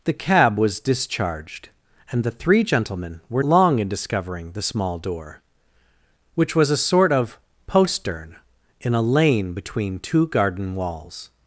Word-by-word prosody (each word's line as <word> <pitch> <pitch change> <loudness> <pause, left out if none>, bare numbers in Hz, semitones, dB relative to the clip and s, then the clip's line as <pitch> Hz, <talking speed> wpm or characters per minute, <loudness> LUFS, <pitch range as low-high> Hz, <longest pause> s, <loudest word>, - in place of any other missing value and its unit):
The 165 - 0
cab 160 - +4
was 105 -1 +1
discharged, 115 -11 -4 0.4
and 120 -1 -1
the 120 - -2
three 185 - +3
gentlemen 95 - -3
were 130 +3 0
long 165 -2 +5
in 100 -2 -2
discovering 90 -4 -6
the 105 - -9
small 95 -7 -3
door, 80 -4 -9 0.9
which 165 -1 0
was 155 -3 +4
a 150 - +2
sort 185 +5 +4
of 125 -5 0 0.3
postern 100 - 0 0.5
in 120 - -2
a 115 - +2
lane 120 - +2
between 100 -1 -6
two 160 - +1
garden 100 - -1
walls. 85 -2 -8
110 Hz, 145 wpm, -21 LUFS, 90-145 Hz, 0.9 s, long